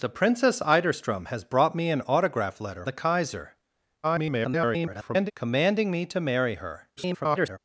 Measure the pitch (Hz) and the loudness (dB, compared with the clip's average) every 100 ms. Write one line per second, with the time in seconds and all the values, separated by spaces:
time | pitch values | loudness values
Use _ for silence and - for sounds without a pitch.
0 | 123 - 202 240 262 - 151 160 170 139 | -6 2 2 4 2 2 4 4 4 -2
1 | - 98 87 120 - 127 160 170 165 147 | -2 -4 -4 -8 0 4 4 2 0 -2
2 | - 147 185 120 98 - 107 92 90 - | 2 2 2 0 -2 -4 -10 -6 -8 -2
3 | 165 175 160 92 76 _ _ _ _ _ | 0 0 -2 -6 -12 _ _ _ _ _
4 | 156 165 156 127 117 156 117 170 165 - | -2 0 0 0 0 2 2 0 -2 -6
5 | - 190 202 - 117 131 175 208 208 170 | -2 -2 -2 -4 -2 2 2 2 0 -2
6 | 175 185 151 127 127 92 87 73 - - | -4 -4 0 0 0 -2 -10 -12 -18 -8
7 | 180 175 151 147 156 95 | -6 -2 0 0 0 -2